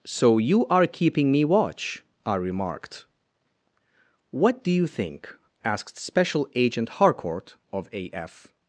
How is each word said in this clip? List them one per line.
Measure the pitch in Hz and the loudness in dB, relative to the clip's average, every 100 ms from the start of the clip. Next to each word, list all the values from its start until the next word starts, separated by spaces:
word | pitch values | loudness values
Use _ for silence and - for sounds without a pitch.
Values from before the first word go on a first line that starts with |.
"So | - - 123 113 | -12 2 4 4
you | 113 208 247 | 4 2 4
are | 180 175 | 2 2
keeping | - 165 156 139 | 2 0 2 2
me | 143 | 2
watch," | 147 196 110 - - - _ _ | 4 2 0 -6 -10 -12 _ _
I | 110 | -4
remarked. | 98 92 92 92 78 - - _ _ _ _ _ _ _ _ _ _ _ _ _ | -2 -2 -4 -4 -6 -12 -20 _ _ _ _ _ _ _ _ _ _ _ _ _
"What | 131 208 247 | 0 2 2
do | - | 0
you | 180 170 | 0 0
think?" | - 87 71 - - _ _ | -2 -6 -8 -18 -20 _ _
asked | 117 104 - - | -4 -4 -6 -16
Special | - - 180 151 139 | -4 -2 0 -2 -2
Agent | 127 123 120 113 | 0 0 0 -6
Harcourt | - 196 131 87 85 - _ _ | 2 2 2 -6 -8 -10 _ _
of | 98 87 | -8 -6
a | 104 90 | -10 -8
F. | 87 82 - - _ | -10 -12 -16 -20 _